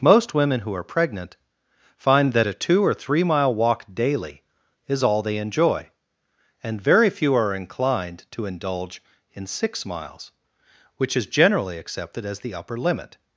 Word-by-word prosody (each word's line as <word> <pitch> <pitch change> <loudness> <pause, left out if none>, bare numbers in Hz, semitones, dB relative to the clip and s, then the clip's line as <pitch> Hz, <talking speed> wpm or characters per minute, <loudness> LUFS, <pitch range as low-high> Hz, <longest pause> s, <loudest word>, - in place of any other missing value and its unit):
Most 225 +9 +7
women 145 -4 +2
who 105 -1 -6
are 90 -2 -5
pregnant 100 - -2 0.6
find 135 0 +4
that 115 -2 +3
a 100 - -2
two 180 - +2
or - - +3
three 150 +6 0
mile 145 -7 +3
walk 115 +1 +1
daily 95 - -3 0.4
is 135 -1 -2
all 105 -3 +2
they 105 -1 -2
enjoy, 105 -1 0 0.7
and 110 -2 -6
very 215 - +6
few 155 -8 0
are 105 -5 +2
inclined 95 -2 -3
to 115 - -7
indulge 90 -1 -7 0.3
in 95 -1 -11
six 100 - -3
miles, - - -10 0.7
which - - -1
is - - 0
generally 90 -3 +3
accepted 100 - -9
as 100 0 -7
the 125 -5 -8
upper 105 +7 -8
limit. 175 +7 -3
115 Hz, 160 wpm, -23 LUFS, 95-140 Hz, 0.7 s, Most